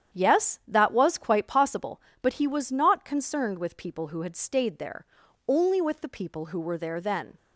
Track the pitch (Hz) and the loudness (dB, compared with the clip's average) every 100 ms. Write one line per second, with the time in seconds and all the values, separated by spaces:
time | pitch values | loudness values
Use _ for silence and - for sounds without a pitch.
0 | _ 180 185 381 - - - 214 208 226 | _ 0 4 4 2 -8 0 2 4 4
1 | 302 - - 214 - 269 277 190 - - | 4 2 0 0 2 2 2 -2 -10 -12
2 | _ _ 254 - 285 294 247 262 320 - | _ _ -4 0 -2 0 -2 2 2 2
3 | - 285 - 294 233 185 170 - - 156 | 0 -4 -2 -2 -2 -2 -6 -6 -10 -8
4 | 156 165 175 175 - 269 240 147 147 - | -8 -6 -8 -8 -2 0 -2 -4 -10 -10
5 | - _ _ _ - 285 359 381 311 302 | -18 _ _ _ 0 2 4 2 0 -4
6 | - - 180 160 160 170 165 170 160 165 | -10 -8 -8 -8 -6 -6 -4 -4 -4 -4
7 | 196 190 117 - _ | -4 -4 -6 -16 _